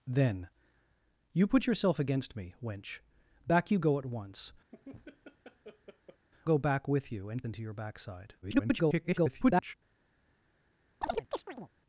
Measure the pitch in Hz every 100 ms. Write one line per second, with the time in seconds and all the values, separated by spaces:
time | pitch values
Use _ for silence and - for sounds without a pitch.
0 | - 127 131 95 87 _ _ _ _ _
1 | _ _ _ 160 202 262 - 220 190 156
2 | 139 135 - 113 90 - 120 101 - -
3 | _ _ _ _ - 170 - 202 151 143
4 | 131 120 98 98 - - _ - 269 -
5 | - _ - _ 247 _ 214 _ - _
6 | - _ _ _ - 151 147 135 - 139
7 | - 104 101 120 117 110 110 107 107 -
8 | - 90 98 - 95 107 - 226 160 -
9 | 165 180 156 - 254 180 - - _ _
10 | _ _ _ _ _ _ _ _ _ _
11 | - 440 - 494 - 254 180 _